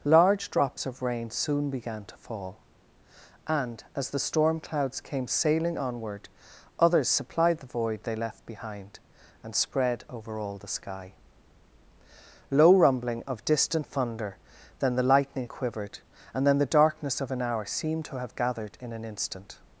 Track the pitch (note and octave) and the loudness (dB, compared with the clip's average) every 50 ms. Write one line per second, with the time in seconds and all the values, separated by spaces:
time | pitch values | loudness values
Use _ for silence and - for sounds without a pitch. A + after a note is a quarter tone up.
0 | - C#3+ D3+ D#3+ F3 F#3+ G#3 G3 - - - E3 C#3+ C3+ - - - C3+ B2 - | 4 8 8 8 8 6 4 2 -2 -2 2 2 2 2 0 -6 -8 -8 -6 -2
1 | C3 B2 A#2+ A#2 A#2 A2+ - - - - D3 D3 D3 C#3+ C3 B2+ - A#2+ A2 G#2+ | -2 -2 -2 -2 -4 -6 -6 -4 -2 0 0 0 0 -2 -4 -4 -4 -6 -6 -6
2 | G2+ - - - - - A#2 G2+ F#2+ F#2 G2 - _ _ _ _ _ _ _ _ | -8 -12 -18 -20 -10 -10 -8 -6 -6 -8 -10 -12 _ _ _ _ _ _ _ _
3 | _ _ - - - - - _ _ - D#3 D3 C3 A#2+ A#2 - - - _ D3 | _ _ -20 -20 -20 -20 -20 _ _ -2 -2 -2 -2 -2 -6 -12 -14 -8 _ -6
4 | B2+ - - C3+ - - - D#3 D3+ D#3+ D#3+ D#3+ - - D#3+ D3 C#3 C3 - - | -4 -2 -2 -4 -4 0 2 2 2 2 2 0 -4 -4 -2 -2 -2 -2 -4 -8
5 | - - D3+ C3+ B2+ B2 - - - D#3 D#3 D#3+ E3 E3+ E3+ - C#3 B2+ A#2+ A#2+ | -10 -6 -4 -4 -4 -2 -4 0 2 2 2 2 0 -2 -2 -2 -4 -4 -4 -6
6 | A2+ G#2+ G2+ G#2 - - _ _ - - - - - - _ - E3+ E3+ E3+ D#3+ | -6 -6 -8 -8 -12 -18 _ _ -20 -20 -20 -20 -20 -20 _ 2 4 6 6 4
7 | B2 - - - B2 - - - E3 E3+ E3+ D3+ - B2+ - A#2+ A2+ A2+ A2 G#2+ | 4 2 0 -2 -2 -4 0 2 2 2 2 0 -6 -6 -4 -2 0 0 -2 -4
8 | - A#2 A2+ A2 A2+ A2+ - - _ - A2 - - A2 G#2 G2+ G2 G2+ - - | -4 -4 -4 -2 -4 -6 -6 -12 _ -14 -12 -10 -10 -10 -10 -10 -12 -14 -18 -20
9 | _ _ _ - - - _ _ - A#2 G#2 - - - - C3+ B2+ B2 A#2+ A#2 | _ _ _ -20 -20 -20 _ _ -14 -6 -4 -4 -4 -2 0 0 2 2 0 -2
10 | - - C3 A2+ G#2+ A2 A2 A2 G#2+ G2+ G2+ G2 G2+ G2 - - - G2+ F#2+ F#2+ | -6 -12 -12 -10 -8 -6 -6 -4 -4 -4 -6 -8 -8 -8 -10 -8 -8 -8 -10 -10
11 | F#2 F#2+ - _ - - _ _ _ _ _ - - _ _ - _ - _ - | -10 -14 -18 _ -20 -20 _ _ _ _ _ -20 -20 _ _ -20 _ -20 _ -20
12 | - - - - - - - - - - C3+ C#3+ D#3 E3+ F#3+ F#3+ E3+ C#3 C3 B2+ | -20 -20 -20 -20 -20 -20 -20 -20 -6 0 4 6 8 8 8 8 8 6 4 2
13 | A#2+ A#2+ A#2 A#2 - - B2+ A2 _ - D#3 D3 - - - D#3 - - - C#3 | -2 -4 -4 -4 -4 -6 -8 -4 _ 0 2 2 2 0 -2 -4 -4 -2 -2 -2
14 | B2+ A#2+ A2+ A2+ A2 G2 G2 - _ - - - - - - - C#3 B2+ B2 B2 | -2 -2 -2 -6 -6 -8 -8 -12 _ -20 -20 -20 -20 -20 -6 -2 0 0 2 2
15 | B2 B2+ C3+ C#3 C#3 - - C3+ B2 A#2 - - C3+ A#2+ G#2+ A2 G#2 G2+ - - | 4 4 4 4 4 0 -6 -8 -8 -8 -6 -4 -4 -4 -2 -4 -8 -8 -10 -18
16 | _ _ _ - - - - B2+ C#3 C#3+ C#3 C#3 C#3+ C3 - D3+ D3+ D#3 - - | _ _ _ -20 -20 -6 -2 2 2 4 4 4 2 4 6 6 6 4 2 -4
17 | D3+ C#3 - - C#3 A#2+ C3+ B2 B2 A#2+ A#2+ A2 G#2 - - - - D#3 D#3+ D#3+ | -6 -6 -4 -4 -4 -4 -4 -4 -2 -2 -2 -4 -4 -6 -8 -6 -4 -2 -4 -4
18 | D3+ - C#3+ B2+ B2+ A#2 - - B2 B2 B2 A#2 G#2+ G#2 - - B2+ A#2+ A#2 A2 | -4 -6 -6 -8 -8 -8 -4 -2 -2 -2 -2 -4 -8 -8 -10 -12 -10 -8 -8 -6
19 | A2 A2 G#2+ - - - - F#2+ G2+ - - - - _ - _ | -8 -8 -6 -8 -8 -8 -8 -12 -14 -16 -20 -20 -20 _ -20 _